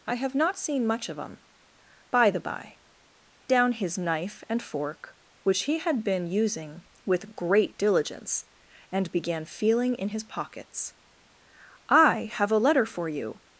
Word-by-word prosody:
I 245 Hz, -, -1 dB
have 265 Hz, +2 st, -3 dB
not 325 Hz, +7 st, +2 dB
seen 270 Hz, -6 st, 0 dB
much 230 Hz, +1 st, -1 dB
of -, -, -8 dB
'em. -, -, -11 dB, 0.7 s
By 240 Hz, -4 st, +6 dB
the 185 Hz, -, -3 dB
by'; -, -, -9 dB, 0.7 s
down 245 Hz, -1 st, +5 dB
his 190 Hz, -6 st, -2 dB
knife 175 Hz, +2 st, -3 dB
and 230 Hz, +1 st, -2 dB
fork, 145 Hz, +1 st, -7 dB, 0.3 s
which 190 Hz, 0 st, +2 dB
he 305 Hz, +4 st, 0 dB
had 315 Hz, -7 st, 0 dB
been 190 Hz, -4 st, -1 dB
using 175 Hz, -5 st, -2 dB, 0.2 s
with 195 Hz, +3 st, -1 dB
great 195 Hz, +4 st, +2 dB
diligence, 195 Hz, -7 st, +1 dB, 0.4 s
and 190 Hz, -1 st, -2 dB
began 170 Hz, -2 st, -2 dB
feeling 230 Hz, +8 st, +1 dB
in 195 Hz, -3 st, -4 dB
his 215 Hz, +1 st, -5 dB
pockets; 220 Hz, -, -5 dB, 1.0 s
'I 310 Hz, -8 st, +6 dB
have 205 Hz, -1 st, 0 dB
a 215 Hz, -1 st, +4 dB
letter 270 Hz, -1 st, +5 dB
for 175 Hz, -6 st, -5 dB
you. 140 Hz, -8 st, -7 dB
210 Hz, 155 wpm, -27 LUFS, 175-245 Hz, 1.0 s, By